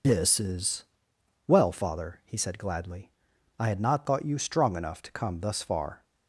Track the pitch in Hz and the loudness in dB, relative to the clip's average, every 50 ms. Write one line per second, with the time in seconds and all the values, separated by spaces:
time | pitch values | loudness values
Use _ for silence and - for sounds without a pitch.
0 | - 139 117 87 95 - - - 107 95 92 90 90 - - - - _ _ _ | 6 6 4 6 4 2 2 2 0 -2 -2 -2 -2 -4 -4 -4 -10 _ _ _
1 | _ _ _ _ _ _ _ _ _ - 170 196 143 87 - - 101 87 80 78 | _ _ _ _ _ _ _ _ _ 6 6 6 6 4 0 -2 -4 -4 -4 -6
2 | 82 80 - _ _ _ - 107 - 98 87 - - 98 87 85 90 92 87 92 | -8 -10 -12 _ _ _ -6 -4 -4 -4 -6 -6 -6 -4 -4 -4 -6 -8 -12 -12
3 | 104 _ _ _ _ _ _ _ _ _ _ - 113 113 101 95 104 120 147 143 | -14 _ _ _ _ _ _ _ _ _ _ -2 -2 0 0 0 2 0 0 0
4 | - - 139 139 - 151 143 143 - - - 160 147 117 90 85 85 78 82 - | 2 0 0 0 0 -4 -4 -4 -4 -2 2 2 2 2 2 -2 -6 -6 -8 -10
5 | - - _ - 120 101 87 82 95 104 104 - - - 95 80 73 - - - | -16 -14 _ -6 -4 -4 -4 -4 -4 -4 -4 -4 -4 -2 -2 -2 -2 -6 -8 -14
6 | _ _ _ _ _ | _ _ _ _ _